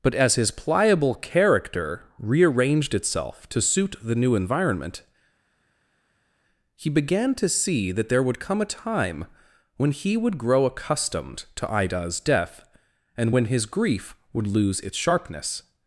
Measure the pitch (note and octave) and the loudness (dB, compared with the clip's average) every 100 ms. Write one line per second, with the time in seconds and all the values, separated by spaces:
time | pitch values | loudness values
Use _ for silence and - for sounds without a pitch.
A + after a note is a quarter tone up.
0 | C3+ B2 B2+ - A2 - - E3+ A3 F3+ | 0 2 2 2 0 -2 0 2 4 4
1 | C3 A2+ - E3+ G3+ G#2+ - F2+ D#2 E2+ | 2 -2 0 2 4 4 0 -6 -6 -8
2 | - - G#2+ C#3+ F3 B2 C3 D3+ C#3 G2+ | -12 -10 0 4 4 4 4 2 2 -2
3 | - - B1+ - - A#2+ - - G3 - | -2 -4 -6 -12 -4 0 2 2 0 -4
4 | A2+ A#2 B2+ A2 F#2 C#3+ F3+ F#2 C#2+ - | -4 0 2 2 0 0 0 -2 -6 -12
5 | _ _ _ _ _ _ _ _ _ _ | _ _ _ _ _ _ _ _ _ _
6 | _ _ _ _ _ _ _ _ D#3+ D3+ | _ _ _ _ _ _ _ _ 0 0
7 | D3 F#3 B3+ B3+ F#3 - - C#3+ F#2 F#2 | 0 0 0 0 -2 -2 0 0 0 -2
8 | G#2+ B2 B2+ B2 - G3+ G#3 - A3+ G#3+ | 0 0 0 -4 -4 -4 -4 -6 -4 -2
9 | F#2 D#2 - _ _ _ _ - C#3 C#3+ | -2 -4 -12 _ _ _ _ -2 -2 0
10 | G3 A3 A#3 D#3+ A#2 C3 C3 - - D3 | -2 -2 -2 -2 2 2 2 -2 -4 -4
11 | - E2 C2+ - - - - G#2+ F#2 F2+ | -2 -6 -8 -14 -14 -10 -4 -2 -2 -2
12 | E2+ F2 - B2 E2+ - _ _ _ _ | -6 -4 0 0 0 -10 _ _ _ _
13 | _ - A2+ B2+ A2+ B2 G#2 G3 A3 G2+ | _ -2 2 2 2 -2 -2 -2 0 -2
14 | - - _ A#2 G#2 G#2+ G2+ F#2+ G2 - | -6 -20 _ -4 0 2 2 0 -6 -4
15 | - E3+ - D#2 - - _ _ | 0 0 -2 -10 -10 -10 _ _